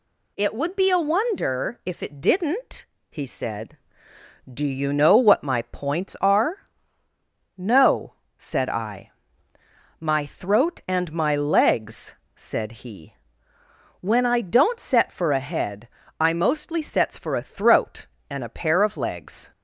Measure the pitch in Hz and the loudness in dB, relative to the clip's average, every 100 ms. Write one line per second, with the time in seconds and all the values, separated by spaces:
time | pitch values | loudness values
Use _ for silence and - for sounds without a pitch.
0 | _ _ _ - 202 220 339 392 381 359 | _ _ _ -4 -2 -2 -4 0 2 2
1 | 294 349 480 392 147 127 156 240 - 170 | 2 0 0 -2 -2 -2 -4 -6 -10 -6
2 | 165 143 139 359 311 403 - - - _ | -8 -2 2 2 0 -2 -4 -10 -10 _
3 | _ - 139 - 120 104 113 - _ _ | _ -8 -6 -4 -6 -6 -10 -14 _ _
4 | - - - _ - 123 147 135 139 143 | -20 -20 -20 _ -14 -4 -4 -2 -2 4
5 | 151 214 226 - 147 123 - - 139 156 | 6 6 6 4 2 -2 -4 -8 -4 -4
6 | 190 - 196 202 269 392 _ _ _ _ | -4 -2 2 2 0 -4 _ _ _ _
7 | _ _ _ _ _ - 185 254 247 117 | _ _ _ _ _ -8 2 4 4 2
8 | 104 _ _ _ - 139 131 113 110 98 | -6 _ _ _ -4 -2 -2 -4 -6 -10
9 | 98 _ _ _ _ _ _ _ _ _ | -16 _ _ _ _ _ _ _ _ _
10 | 156 151 143 - 180 208 330 - - 185 | -2 -2 -4 -10 0 2 2 -2 -4 -2
11 | 170 165 151 147 147 185 277 123 104 - | -2 -2 0 0 2 4 4 0 -4 -6
12 | - - _ - - 131 107 113 123 98 | -6 -10 _ -10 -4 -4 -4 -8 -12 -12
13 | 78 _ _ _ _ _ _ _ _ _ | -14 _ _ _ _ _ _ _ _ _
14 | 180 240 247 240 185 233 359 466 - 247 | 0 0 2 0 2 4 4 0 2 2
15 | - - 165 135 135 165 113 104 113 _ | 2 -2 0 0 -2 -4 -4 -6 -14 _
16 | - _ 160 170 190 302 - 330 294 190 | -20 _ 0 2 0 0 -4 -4 -2 0
17 | 165 - 165 131 - - 214 165 - - | -2 -4 -4 -4 -6 0 4 4 2 -14
18 | - _ _ 139 120 - 160 170 208 160 | -16 _ _ -6 -6 -4 0 2 0 -2
19 | 117 87 - - - _ | -4 -4 -8 -8 -8 _